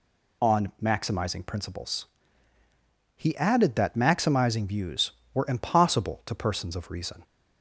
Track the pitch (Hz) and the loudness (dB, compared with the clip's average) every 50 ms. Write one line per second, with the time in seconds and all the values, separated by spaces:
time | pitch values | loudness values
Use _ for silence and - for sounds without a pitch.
0 | _ _ _ _ _ _ _ _ 117 113 107 107 104 92 _ _ - 110 110 101 | _ _ _ _ _ _ _ _ 2 2 2 2 0 -4 _ _ 0 0 0 0
1 | - - 107 87 87 90 - 87 87 - - 104 - - 95 - - - - - | 0 -4 -2 -2 -2 -4 -6 -8 -8 -6 -6 -6 -6 -6 -10 -10 -8 -8 -8 -8
2 | - _ _ _ _ _ _ _ _ _ _ _ _ _ _ _ _ _ _ _ | -10 _ _ _ _ _ _ _ _ _ _ _ _ _ _ _ _ _ _ _
3 | _ _ _ _ - 156 151 - 147 196 247 247 220 143 107 113 101 87 - 117 | _ _ _ _ -2 -2 0 0 0 2 4 4 2 2 2 0 0 0 2 2
4 | 120 147 170 - - 160 143 131 127 120 113 113 107 92 101 104 95 85 67 - | 4 4 2 4 2 2 4 4 4 2 2 0 -2 -2 -2 -4 -4 -4 -2 -4
5 | - - - _ _ _ _ 127 139 - 127 - - - - 170 175 165 - 123 | -4 -4 -4 _ _ _ _ -2 -2 0 -2 -4 -4 2 6 6 6 6 4 0
6 | 92 82 78 - _ - 113 - - 110 98 - - 87 80 90 85 - 90 87 | -2 -2 -6 -8 _ -10 -10 -2 -2 -2 -2 -2 -6 -6 -8 -8 -8 -8 -8 -8
7 | 85 - - 90 - _ _ _ _ _ _ _ | -8 -10 -12 -14 -20 _ _ _ _ _ _ _